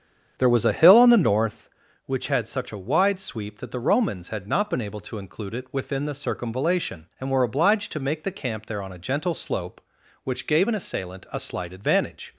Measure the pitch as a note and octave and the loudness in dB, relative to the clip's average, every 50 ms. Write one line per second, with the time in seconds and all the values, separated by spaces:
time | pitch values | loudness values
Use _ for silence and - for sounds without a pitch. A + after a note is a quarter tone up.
0 | _ _ _ _ _ _ _ _ C3 B2 A#2+ A#2 G#2+ A2+ - - - F3 G3+ A#3 | _ _ _ _ _ _ _ _ 4 4 4 4 4 2 2 8 8 10 10 10
1 | B3 A#3+ A#3+ A3 D3 A2+ G2+ G#2+ A2+ G#2+ - - - _ _ _ _ _ _ _ | 8 8 6 6 4 2 2 2 0 -2 -4 -10 -20 _ _ _ _ _ _ _
2 | _ - C3+ B2+ - - C#3+ B2+ A2+ - - C3 B2 - A2+ G2+ F#2 G#2 C#3 E3+ | _ -6 -4 -4 -2 -2 -2 -2 -2 -2 -6 -6 -4 -4 -8 -8 -4 -2 0 2
3 | F#3+ G3+ G3 F#3+ - - - A2+ G#2 G#2 - - - A2 - B2 A#2 D3 G3 B3 | 2 0 0 -4 -8 -8 -6 -6 -6 -6 -8 -10 -10 -6 -6 -4 0 2 2 2
4 | A3+ C#3 G2+ F2+ F2+ - A2+ G#2 F2+ G2+ C3 E3+ G#3 - F3 C3+ A2 G2+ G2 G#2 | 2 0 -2 -6 -8 -6 -8 -8 -4 -2 -2 -2 0 0 -2 -2 -2 -4 -6 -8
5 | - - - G#2 F#2+ F#2 - - G#2+ G2 G#2 B2+ B2+ _ - C3+ C3 - C#3+ C3+ | -8 -6 -8 -8 -8 -8 -8 -6 -6 -4 -6 -6 -8 _ -6 -6 -4 -2 -4 -2
6 | C#3+ D3+ C#3 - - B2+ A2 - B2+ A#2 A2 B2+ C#3 E3 F#3 F3+ - - F#2 E2 | -2 -4 -6 -4 -2 -4 -2 -2 -4 -4 -2 0 0 0 0 0 -2 -6 -10 -12
7 | D#2+ _ _ _ C3+ C3+ C3+ C3 B2+ A2 A2 C#3 E3 G3 A3 G#3 - - - D3+ | -14 _ _ _ -4 0 2 2 2 2 2 2 2 2 2 0 -2 -6 -6 -4
8 | C3+ C#3 D#3 D3+ - G3 - - - B2 A2 G#2+ - - A2 G#2 G2 F#2+ F#2 F2 | -2 -2 -4 -2 -4 -8 -6 -4 -4 -4 -4 -4 -6 -6 -6 -6 -6 -8 -10 -10
9 | - - C3 D3+ - F3+ D#3+ - - - B2 G2 F2 F2 - - _ _ _ _ | -4 -4 -4 -2 0 -2 -2 -2 -2 -2 -2 -2 -2 -6 -10 -14 _ _ _ _
10 | _ _ _ _ _ C3+ B2 - - - D3+ D#3 G3 A#3 A3 G3 - - - G#2 | _ _ _ _ _ -4 -4 -4 -2 0 2 2 2 2 0 -4 -4 -4 -4 -4
11 | F#2+ F2+ F#2 F#2+ - - - F2+ - - - G2+ F2 F2 F2+ F#2+ G2+ C#3 E3 G3 | -6 -6 -8 -12 -10 -8 -6 -6 -4 -4 -4 -4 -4 -4 -8 -4 0 2 2 2
12 | D3 E2+ D#2+ - - - _ | 0 -2 -10 -14 -18 -16 _